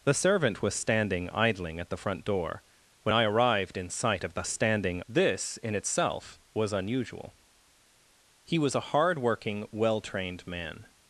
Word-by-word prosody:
The 140 - +5
servant 190 - +3
was 105 -2 +1
standing 100 -6 +1
idling 95 -7 +1
at 85 - -8
the - - -5
front - - -5
door, - - -2 0.4
when 110 - +2
I 115 +1 +6
arrived 105 -3 +3
in 90 -2 -6
sight - - 0
of - - -6
the - - -4
standing. 100 -6 +1
This, - - +2
in 110 -2 -5
itself, 100 - -1 0.2
was 110 -1 0
unusual. 105 +5 -4 1.1
He 170 - 0
was 140 -4 +2
a 125 -2 -2
hard 160 +5 +4
working 110 -3 -2
well 110 0 +2
trained 90 -3 -6
man. 85 -4 -8
105 Hz, 160 wpm, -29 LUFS, 95-115 Hz, 1.1 s, I